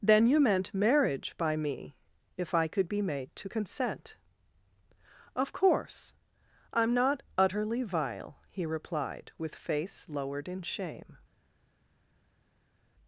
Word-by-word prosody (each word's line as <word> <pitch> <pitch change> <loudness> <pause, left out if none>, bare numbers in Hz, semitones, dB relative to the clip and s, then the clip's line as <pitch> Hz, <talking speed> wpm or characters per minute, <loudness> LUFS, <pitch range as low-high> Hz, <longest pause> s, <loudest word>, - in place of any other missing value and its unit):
"Then 215 +2 +8
you 290 +5 +6
meant 200 -8 +4
marriage 215 - +3
by 155 -2 +1
me, 140 - -4 0.4
if 180 0 -5
I 165 -1 +4
could 185 +1 0
be 205 0 0
made 140 -8 -4
to 195 - -7
consent?" 245 - -3 1.2
"Of 265 +1 0
course. 380 0 +2 0.6
I'm 230 +1 +3
not 265 +3 +3
utterly 210 +6 +2
vile," 170 - -3
he 180 -4 -4
replied, 155 -2 -4
with 160 -1 -5
face 160 +4 -3
lowered 145 +2 -4
in 185 0 -6
shame. - - -6
190 Hz, 120 wpm, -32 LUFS, 155-230 Hz, 1.2 s, Then